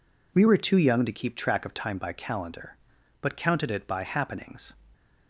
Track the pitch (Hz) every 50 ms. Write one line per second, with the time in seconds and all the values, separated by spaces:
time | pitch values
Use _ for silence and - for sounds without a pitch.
0 | _ _ _ _ _ _ _ 180 208 226 214 - - - 196 190 160 131 117 120
1 | 127 127 101 - - 120 - - - 127 107 98 - 104 _ - - 113 101 92
2 | 90 87 85 - - - 117 101 87 85 85 - - - - _ _ _ _ _
3 | _ _ _ _ - 143 - - - 170 170 151 156 123 107 98 - - 95 92
4 | 95 - - 147 135 - - - - - - - - - - _ _ _ _ _
5 | _ _ _ _ _